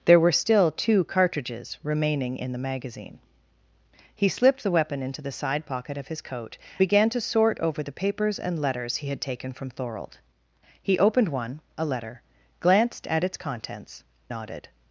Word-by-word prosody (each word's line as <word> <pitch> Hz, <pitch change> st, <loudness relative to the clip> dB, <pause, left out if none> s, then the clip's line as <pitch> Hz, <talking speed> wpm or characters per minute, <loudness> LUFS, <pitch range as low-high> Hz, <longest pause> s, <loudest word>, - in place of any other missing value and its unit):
There 170 Hz, 0 st, +10 dB
were 170 Hz, +1 st, +5 dB
still 195 Hz, -1 st, +5 dB
two 205 Hz, +4 st, +3 dB
cartridges 150 Hz, -11 st, -1 dB
remaining 150 Hz, -4 st, -1 dB
in 125 Hz, 0 st, -5 dB
the 130 Hz, +2 st, -4 dB
magazine. 130 Hz, -2 st, -9 dB, 1.0 s
He 200 Hz, -2 st, +3 dB
slipped 265 Hz, +6 st, +4 dB
the 200 Hz, -, +1 dB
weapon 155 Hz, -5 st, +1 dB
into 135 Hz, +3 st, -6 dB
the 140 Hz, -1 st, -6 dB
side 145 Hz, +3 st, -3 dB
pocket 130 Hz, +2 st, -6 dB
of 140 Hz, -2 st, -8 dB
his 160 Hz, -1 st, -6 dB
coat, 120 Hz, -4 st, -9 dB, 0.2 s
began 205 Hz, +3 st, +5 dB
to 245 Hz, 0 st, -1 dB
sort 225 Hz, 0 st, +2 dB
over 160 Hz, -2 st, -1 dB
the 145 Hz, -1 st, -9 dB
papers 200 Hz, +4 st, -1 dB
and 175 Hz, -3 st, -3 dB
letters 125 Hz, -4 st, -1 dB
he 140 Hz, -, -6 dB
had 140 Hz, -, -4 dB
taken 130 Hz, 0 st, -5 dB
from 130 Hz, +1 st, -9 dB
Thorold. 120 Hz, -3 st, -8 dB, 0.6 s
He 190 Hz, -2 st, +1 dB
opened 215 Hz, +1 st, +5 dB
one 130 Hz, +1 st, -5 dB, 0.2 s
a 160 Hz, -, 0 dB
letter 125 Hz, -4 st, -5 dB, 0.4 s
glanced 200 Hz, +7 st, +3 dB
at 160 Hz, +2 st, +1 dB
its 185 Hz, -, -3 dB
contents 120 Hz, -6 st, -9 dB, 0.3 s
nodded. -, -, -9 dB
150 Hz, 175 wpm, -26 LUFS, 130-190 Hz, 1.0 s, There